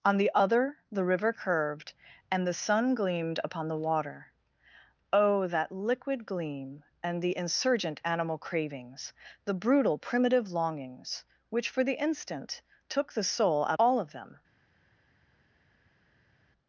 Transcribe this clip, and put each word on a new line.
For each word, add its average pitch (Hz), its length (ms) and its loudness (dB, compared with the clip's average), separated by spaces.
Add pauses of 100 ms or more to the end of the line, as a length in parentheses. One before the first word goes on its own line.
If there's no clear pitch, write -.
On 202 140 4
the 202 160 4
other 233 460 4 (120)
the 196 140 0
river 185 260 2
curved, 151 600 -2 (380)
and 185 160 0
the 175 80 0
sun 233 400 2
gleamed 170 480 -2
upon 160 240 -6
the 160 100 -2
water. 151 540 -2 (840)
Oh, 202 320 4
that 170 260 0
liquid 233 540 -2
gleam, 147 580 -6 (200)
and 175 180 -2
the 180 160 0
insurgent 180 640 0
animal 165 360 -2
cravings, 143 760 -6 (320)
the 202 80 -2
brutal 208 460 4
primitive 240 520 2
longings, 143 720 -6 (280)
which 233 180 -2
for 262 140 -2
the 254 180 0
instant 269 640 -4 (260)
took 277 240 -2
the 214 100 -2
soul 165 440 2
out 160 100 0
all 247 220 6
of 160 140 -4
them! - 260 -16 (2250)